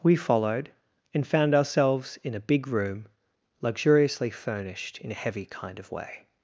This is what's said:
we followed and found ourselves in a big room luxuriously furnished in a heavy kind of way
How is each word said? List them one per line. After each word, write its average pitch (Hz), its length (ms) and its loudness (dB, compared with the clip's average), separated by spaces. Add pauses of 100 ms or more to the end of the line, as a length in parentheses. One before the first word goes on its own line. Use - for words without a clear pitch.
we 170 120 8
followed 113 560 0 (420)
and 147 140 -2
found 151 260 4
ourselves 135 680 2
in 123 100 -6
a 107 60 -8
big 135 280 0
room 104 400 -4 (540)
luxuriously 139 680 2
furnished 101 680 -8
in 113 100 -10
a 101 40 -6
heavy 101 340 -6
kind 101 340 -14
of - 120 -16
way - 340 -12 (180)